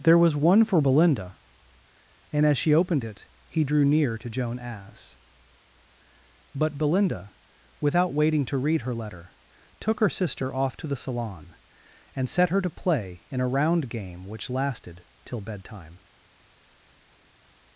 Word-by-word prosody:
There 165 +1 +8
was 170 -2 +5
one 175 +10 +6
for 185 -7 +3
Belinda, 135 - +3 0.9
and 150 0 +3
as 145 -2 +4
she 150 - +3
opened 165 -4 +3
it 110 -4 -9 0.2
he 160 -2 +1
drew 145 +1 +3
near 140 -5 +3
to 120 +2 -9
Joan; 120 0 -3
as 115 -5 -12 1.4
but 150 0 -1
Belinda, 155 - +1 0.5
without 175 +5 +2
waiting 150 -1 +2
to 135 - -3
read 150 +1 +1
her 125 0 -3
letter, 105 -7 -9 0.5
took 220 +3 -1
her 215 -3 +4
sister 135 -9 -2
off 130 -1 -1
to - - -8
the 140 - -2
salon, 120 - -6 0.6
and 130 -1 -2
set 180 0 +4
her 195 +4 +2
to 180 -2 -2
play 105 - -3
in 130 -2 -3
a 125 - +1
round 150 +2 +1
game 95 -6 -8
which 110 +6 -7
lasted 125 -10 -4 0.2
till 120 -3 -6
bedtime. 95 -5 -11
135 Hz, 150 wpm, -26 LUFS, 115-155 Hz, 1.4 s, There